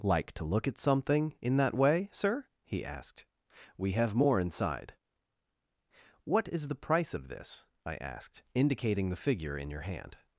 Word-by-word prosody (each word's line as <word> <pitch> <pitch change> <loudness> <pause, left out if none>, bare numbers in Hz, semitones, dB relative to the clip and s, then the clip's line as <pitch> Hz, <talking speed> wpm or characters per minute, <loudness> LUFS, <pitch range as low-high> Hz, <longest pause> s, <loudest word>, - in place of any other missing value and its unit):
"Like - - +2
to - - -6
look 105 - +1
at 135 - -2
something 145 +2 +3
in 125 +3 +2
that 135 -4 +3
way, 150 +9 +5
sir?" 235 +8 0 0.2
he - - -4
asked - - -10 0.5
"we 95 +1 -1
have 115 +1 +1
more 135 -2 +6
inside." 90 -3 -2 1.3
"What 220 0 +2
is 160 -4 -3
the 145 - -3
price 165 0 +1
of 65 - -6
this?" - - -9 0.2
I - - -5
asked, 65 0 -11
indicating 120 -8 +2
the 90 - -2
figure 80 - -1
in 70 +1 -7
your 75 0 -8
hand. 90 0 -8
130 Hz, 170 wpm, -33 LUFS, 90-145 Hz, 1.3 s, more